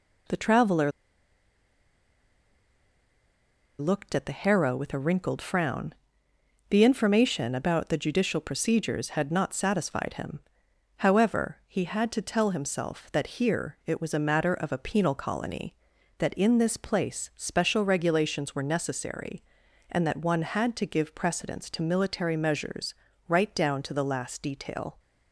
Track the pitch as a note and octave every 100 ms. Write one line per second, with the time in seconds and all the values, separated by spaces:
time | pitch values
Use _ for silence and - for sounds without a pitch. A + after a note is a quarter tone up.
0 | _ _ _ F3+ - A3 A3+ E3 D3 -
1 | _ _ _ _ _ _ _ _ _ _
2 | _ _ _ _ _ _ _ _ _ _
3 | _ _ _ _ _ _ _ - D3 G3
4 | - G3 - C#3 G3 G3+ C3+ B2+ C#3+ C#3
5 | C#3+ F3+ - C3 - F#3 D3+ A2 D#3 -
6 | _ _ _ _ _ _ _ G3+ A3+ C4
7 | G#3 G#3 B3 - A#2+ B2+ F3 E3 - D#3
8 | D3+ D3 F#3+ D#3 - C#3 - A3+ - A2+
9 | - - C#3+ F3 F#3+ - G3 F#3+ - -
10 | - - - D3 _ _ _ _ _ _
11 | G3 G3+ A3+ - - - _ - E3+ G#3
12 | A3+ A3+ - A3+ G#3+ E3+ C#3+ - - -
13 | - D3+ - - A#3+ B2 - - - E3
14 | D#3+ D#3 D3 D#3 F3 F3+ D3+ C3 - G#3+
15 | F3 C#3 - E2+ F2+ E2 - _ _ _
16 | _ _ D#3 - G3+ A#3+ A#3 - - G3+
17 | B2+ - - _ - - F3+ A3 G3 F#3+
18 | E3+ D#3+ D3+ - C#3+ C#3+ C#3 E3+ - -
19 | - - - - _ _ _ _ - F3
20 | D#3+ - E3+ E3+ D#3+ G#3 A#3+ A3+ F#3 D#3
21 | D3+ - F3 - - - - - E3 F#3
22 | F#3+ - E3+ D#3+ D#3 D3 - - - -
23 | _ _ - E3+ G#3 - D3+ C#3 - C#3+
24 | C#3 C3 B2 - D3+ C#3 - - - -
25 | _ _ _